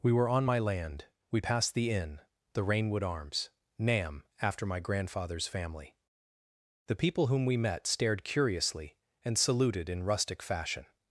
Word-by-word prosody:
We 120 - +6
were 120 +1 +5
on 130 +2 +3
my 125 -1 +4
land. 90 -9 -3 0.2
We 115 - +1
passed 120 +3 +2
the 120 -1 +1
inn, 80 -8 -3 0.3
the - - 0
Rainwood 105 0 +1
Arms, 80 -6 -3 0.3
nam 100 -11 +1 0.2
after - - -1
my 90 -1 -2
grandfather's 90 -2 -3
family. 80 -5 -8 0.9
The - - 0
people 170 -3 +2
whom 130 -1 +3
we 125 -1 +3
met 115 -2 -1
stared 110 -6 +2
curiously 85 - 0 0.3
and 115 -3 +1
saluted 120 - +3
in 90 0 -4
rustic 105 0 0
fashion. - - -3
105 Hz, 155 wpm, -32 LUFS, 85-120 Hz, 0.9 s, We